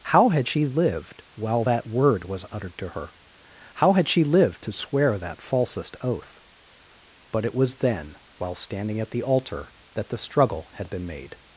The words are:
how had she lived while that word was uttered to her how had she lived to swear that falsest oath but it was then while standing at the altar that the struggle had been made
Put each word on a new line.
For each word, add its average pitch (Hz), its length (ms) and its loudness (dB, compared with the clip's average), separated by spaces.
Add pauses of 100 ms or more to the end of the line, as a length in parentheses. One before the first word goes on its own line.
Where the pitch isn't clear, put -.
how 226 260 6
had 147 200 2
she 151 180 0
lived 131 580 -2 (120)
while 110 300 0
that 120 260 0
word 113 360 2
was 92 280 -8
uttered 95 260 -10
to 90 120 -8
her 73 240 -10 (600)
how 175 160 6
had 185 160 4
she 170 160 4
lived 147 400 2
to 110 100 -4
swear 139 460 0
that 90 240 -10
falsest - 600 -2
oath 117 400 -6 (880)
but 110 140 -2
it 113 100 -4
was 127 220 2
then 80 400 -2 (200)
while 90 180 -6
standing 104 440 -4
at 110 120 -6
the 120 120 -4
altar 123 480 -2 (240)
that - 140 -6
the 120 80 -6
struggle 98 560 0
had 92 160 -8
been 90 180 -8
made 73 300 -12 (200)